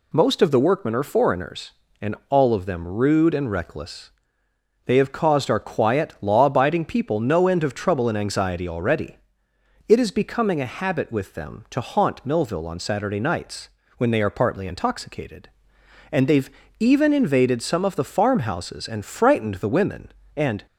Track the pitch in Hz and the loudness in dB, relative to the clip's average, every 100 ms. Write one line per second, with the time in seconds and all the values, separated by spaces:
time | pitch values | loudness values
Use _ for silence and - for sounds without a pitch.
0 | _ 143 240 - 180 131 147 196 113 117 | _ 2 2 4 4 4 4 0 -2 -4
1 | 147 - 226 90 80 - - _ _ _ | -2 0 2 0 -6 -12 -18 _ _ _
2 | 104 104 _ 139 127 107 92 87 85 101 | -8 -8 _ 4 4 2 -2 -8 -6 0
3 | 135 156 165 143 135 95 - 76 73 - | 2 4 2 0 -2 -4 -6 -12 -14 -16
4 | - _ _ _ _ _ _ _ - 127 | -20 _ _ _ _ _ _ _ 2 2
5 | 135 - 160 147 - 110 - - 110 135 | 2 0 2 2 0 -2 -2 0 0 0
6 | 156 - 101 107 143 135 139 170 156 233 | -4 -6 0 4 4 4 2 0 -2 -4
7 | 226 107 120 165 185 185 151 - - 151 | -2 -2 2 2 2 2 -2 -2 -2 0
8 | 120 107 104 107 95 87 87 85 95 151 | 0 -2 -2 -2 -2 -4 -6 -4 -2 -2
9 | - - _ _ _ _ _ _ - 233 | -4 -14 _ _ _ _ _ _ 2 4
10 | 226 - 190 - 220 160 123 - 190 160 | 4 -2 -4 -2 -2 -2 -4 -6 -4 -4
11 | - 107 95 - 76 - - - - - | -4 -4 -6 -10 -12 -12 -8 -8 -4 0
12 | 180 - 120 160 135 90 82 85 - 104 | 0 -2 -2 -2 -2 -4 -6 -8 -6 -4
13 | 101 101 131 147 - - - _ _ _ | -4 -2 -2 -4 -6 -18 -18 _ _ _
14 | 120 113 104 - 120 95 95 87 247 - | 0 2 0 2 0 0 -10 -4 -4 -4
15 | - - - 82 - _ _ _ _ - | -12 -14 -14 -16 -20 _ _ _ _ -20
16 | - 147 135 147 131 - _ _ 226 277 | -4 0 4 2 2 -16 _ _ 2 4
17 | 302 294 247 135 127 123 - 170 196 170 | 4 2 2 4 4 0 -2 -2 0 -2
18 | - - 226 254 113 90 - 71 - 110 | -4 2 2 2 -2 -6 -10 -12 -8 -8
19 | - - 240 202 107 92 104 147 185 64 | -8 2 4 4 -2 -4 -2 0 0 -4
20 | - - - - 147 104 - | -16 -20 -14 -4 -2 -2 -8